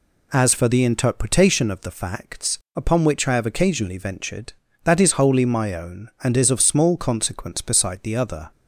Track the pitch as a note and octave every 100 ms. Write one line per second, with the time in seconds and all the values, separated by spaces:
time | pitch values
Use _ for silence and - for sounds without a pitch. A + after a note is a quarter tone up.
0 | _ _ _ C3+ B2+ - A#2+ B2 B2 A2+
1 | A#2+ - A2+ - F#3+ - A2+ F#2 F2+ -
2 | F2+ G2 - - - - _ - - E3+
3 | D#3 C#3+ - B2 A2+ - F#3+ D#3 G2 F#2
4 | G2 F#2 - G2 A2+ _ _ _ - E3+
5 | F#3+ - C#3 C3 B2 A#2 G#2+ E2+ E2+ F2+
6 | G#2+ _ C3 B2 B2+ B2+ - D3 E3+ F3
7 | - A2+ - - - - - - F#2+ F#2
8 | A2 A2 B2 D#2+ D2+ _